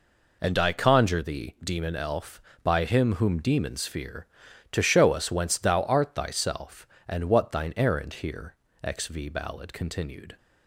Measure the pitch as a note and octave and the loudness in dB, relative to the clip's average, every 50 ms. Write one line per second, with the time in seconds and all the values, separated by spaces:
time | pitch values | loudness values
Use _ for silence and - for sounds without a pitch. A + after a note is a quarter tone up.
0 | _ _ _ _ _ _ _ _ - F#2 F2+ F2 F2 F2 F2 - - C3 C3+ C3 | _ _ _ _ _ _ _ _ -2 0 2 2 2 2 0 2 4 6 8 8
1 | A#2 F#2 F2+ E2+ D#2 D#2 D2 C2+ A#1+ - - _ - - F2 E2+ D#2+ E2 E2+ C2+ | 6 4 2 -2 -2 -4 -6 -6 -8 -10 -12 _ -6 -4 -4 -2 -4 -4 -4 -4
2 | D2+ D2 D2 D#2+ - - - - _ - - _ _ - E2+ E2+ E2 D2+ A2+ B2+ | -4 -4 -4 -6 -8 -10 -20 -20 _ -20 -20 _ _ 2 2 2 2 2 4 4
3 | B2+ A#2+ G2 E2 A#2 G#2 F2+ D#2+ D#2 B2+ D3 C#3+ E2 C2+ B1 C2 - - - D#2 | 4 4 2 2 2 2 2 0 0 0 0 0 -2 -4 -6 -8 -8 -6 -6 -8
4 | C2 C2 - - - _ _ _ - - - - _ _ - - - - - F#3 | -10 -8 -12 -16 -18 _ _ _ -20 -20 -20 -20 _ _ -2 0 2 4 6 8
5 | D3 F#2 C#2 D#2+ - - F2 F2 F2 E2+ - - - G2 F2 F2 - - B2+ C#3+ | 8 8 6 2 -4 -2 -2 -2 0 -2 -4 0 2 2 2 2 2 2 2 2
6 | D3 - _ - C#2 C2+ - - - - - - - - - - - _ - - | 2 0 _ -8 -6 -6 -6 -4 -4 -4 -4 -6 -12 -14 -18 -20 -20 _ -20 -18
7 | _ - F#2 F2 E2+ F2 A2 A#2 G#2+ - - D#2 D#2+ E2 - - C3 B2+ E2 C#2+ | _ -6 -4 -4 0 4 4 4 2 2 -4 -4 -4 -4 -2 0 2 2 2 0
8 | - - - - - D2+ - - - - _ _ _ _ _ _ - - - - | -4 -8 -10 -8 -8 -8 -8 -8 -14 -16 _ _ _ _ _ _ -8 -8 -6 -6
9 | - - D#2+ D#2 C#2+ D2 D2 D2 D2 - - - - - - - F2+ E2 - - | -8 -8 -8 -8 -8 -6 -8 -8 -8 -8 -10 -12 -14 -14 -8 -8 -8 -6 -4 -6
10 | E2+ C2+ C2 - - - - _ _ _ _ _ _ | -6 -8 -10 -14 -16 -18 -20 _ _ _ _ _ _